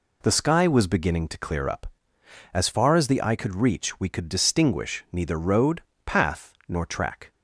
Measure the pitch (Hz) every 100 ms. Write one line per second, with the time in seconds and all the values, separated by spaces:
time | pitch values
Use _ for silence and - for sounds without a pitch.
0 | _ _ - - - 160 180 131 95 98
1 | 87 85 80 - - 76 67 - - _
2 | _ _ _ - - 92 - - 127 170
3 | 131 135 104 113 113 90 127 80 - -
4 | 95 - 82 92 - - 156 76 55 -
5 | _ 90 85 80 87 104 139 170 _ _
6 | - 202 85 - - _ - 87 82 -
7 | 87 - - _